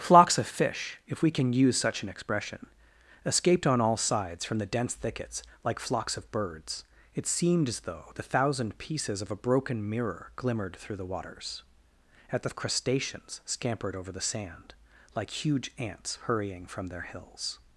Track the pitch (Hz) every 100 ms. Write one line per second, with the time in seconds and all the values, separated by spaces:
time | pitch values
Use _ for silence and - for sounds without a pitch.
0 | - 180 175 - - - 151 - - -
1 | - - 160 151 127 123 135 113 113 -
2 | 101 - - 104 - - - - - _
3 | - - - - 180 180 156 123 113 110
4 | - 113 90 85 - 110 101 117 127 -
5 | 120 - - - - - 120 - - 123
6 | - - - 113 98 80 - - - -
7 | - - - - 170 175 135 101 - 82
8 | - - - 135 139 131 110 - - 156
9 | - 98 101 104 123 131 131 117 104 113
10 | 113 85 - - 127 113 95 - - 101
11 | 92 90 85 - - - - - _ _
12 | _ - - 127 135 - 117 - 117 135
13 | - - - - - - 127 110 98 95
14 | 90 90 - 113 95 80 - - - -
15 | - - 101 - 151 139 - - 113 87
16 | - - - 113 101 90 87 - 92 87
17 | - 90 - - - - -